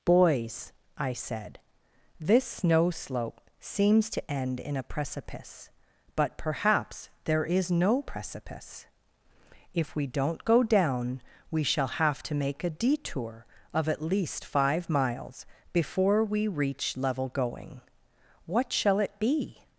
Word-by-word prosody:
"Boys," 165 - +4 0.2
I 130 -2 -1
said, 110 -3 -7 0.6
"this 215 +11 +5
snow 165 -5 +3
slope 130 -8 -5 0.2
seems 215 +2 +3
to 155 - -5
end 130 -2 -2
in 145 +2 -5
a 135 - -1
precipice, 145 +2 -8 0.5
but - - 0
perhaps 205 +7 0 0.2
there 155 0 +2
is 180 +1 +1
no 185 +9 +3
precipice. - - -10 0.9
If 165 -3 -2
we 145 -2 0
don't 140 +5 -2
go 235 +2 +7
down 130 - +2 0.3
we 160 -1 +1
shall 145 0 +1
have 150 -3 +2
to 150 - -5
make 140 +3 -2
a 175 - +1
detour 150 - -2 0.3
of 160 0 +1
at 155 - -1
least 180 +1 -1
five 145 +5 +1
miles 130 -4 -1 0.3
before 190 +6 +3
we 210 0 0
reach 145 -7 -1
level 130 0 -1
going. 125 -2 -5 0.6
What 240 +9 0
shall 200 0 +3
it 205 0 -2
be?" 260 +8 -1
160 Hz, 135 wpm, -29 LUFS, 135-195 Hz, 0.9 s, go